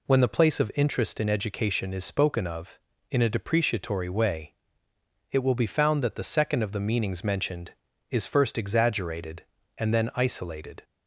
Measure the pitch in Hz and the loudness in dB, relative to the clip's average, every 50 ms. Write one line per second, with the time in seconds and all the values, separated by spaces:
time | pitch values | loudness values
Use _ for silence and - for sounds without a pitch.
0 | _ - 135 131 127 120 - - 165 160 - - 127 107 - 143 143 - - - | _ 4 4 6 6 4 4 4 4 4 4 2 0 0 2 0 0 2 2 0
1 | 113 - - - 110 104 104 101 - 110 - - 113 104 - - - - 95 95 | 0 0 0 -2 0 0 0 0 -2 -4 -4 -2 -2 -2 0 -2 -4 -4 -4 -2
2 | - - - - 147 151 - 113 92 85 82 82 87 - - _ _ _ _ _ | -2 0 2 2 2 2 2 -2 -4 -2 -4 -6 -10 -12 -18 _ _ _ _ _
3 | _ _ - 127 120 113 107 110 _ - - 170 160 - - 101 - - 104 95 | _ _ 0 2 2 2 0 -2 _ 0 0 0 2 0 -2 -4 -4 -4 -4 -4
4 | 90 90 90 107 113 101 85 80 80 - _ _ _ _ _ _ _ _ _ _ | -4 -4 0 0 0 0 0 -4 -8 -14 _ _ _ _ _ _ _ _ _ _
5 | _ _ _ _ _ _ - 135 123 131 127 117 117 101 - - 151 151 156 147 | _ _ _ _ _ _ -2 0 2 2 2 2 0 0 2 2 2 2 2 0
6 | 131 113 - - 117 - - 156 151 - - 127 110 101 101 101 101 104 117 123 | 0 -2 -4 -2 -2 0 2 0 0 0 0 -2 -2 -2 -2 -2 -2 0 0 0
7 | 110 98 92 87 - 104 98 98 - - 92 87 87 - - _ _ _ _ _ | 0 -2 -2 -2 -2 -2 -2 -2 -4 -6 -6 -8 -10 -12 -16 _ _ _ _ _
8 | _ _ 135 113 - - - 143 139 - - - 98 98 101 113 113 120 104 - | _ _ -2 -2 -2 2 2 2 2 2 0 -4 -4 2 2 2 2 2 0 -2
9 | 92 82 82 82 78 80 82 - - _ _ _ _ _ _ - 113 110 110 113 | -4 -4 -6 -6 -8 -10 -12 -12 -16 _ _ _ _ _ _ -4 0 2 2 2
10 | 113 120 - 123 131 127 - - - 85 80 78 76 71 73 - _ _ _ _ | 0 0 0 0 0 0 0 -2 -2 -6 -8 -10 -10 -12 -14 -16 _ _ _ _
11 | _ | _